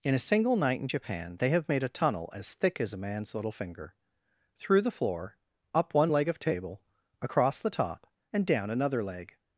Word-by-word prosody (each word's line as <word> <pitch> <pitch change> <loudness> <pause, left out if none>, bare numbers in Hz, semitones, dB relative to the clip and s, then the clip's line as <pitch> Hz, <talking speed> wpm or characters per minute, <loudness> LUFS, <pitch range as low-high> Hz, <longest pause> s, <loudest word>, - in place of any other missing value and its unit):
In 135 -2 +2
a - - +3
single 220 - +5
night 130 - +1
in 135 - -4
Japan 90 - -5
they 125 +6 +1
have 170 -1 +2
made 135 -3 +1
a 130 - 0
tunnel 85 -8 -1
as 100 0 0
thick 185 -7 0
as 110 -3 0
a - - -8
man's 105 +3 -4
little 110 0 -4
finger 90 -5 -11 0.6
through 195 +1 +4
the 245 -1 -1
floor, - - -4 0.4
up 165 +1 +2
one 150 +1 +5
leg 145 +1 +3
of 170 - -1
table, 95 - -4 0.4
across - - +3
the - - -1
top, - - -3 0.3
and 205 -1 +1
down 125 - +1
another 125 -1 0
leg. 90 -2 -10
130 Hz, 205 wpm, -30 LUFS, 100-160 Hz, 0.6 s, single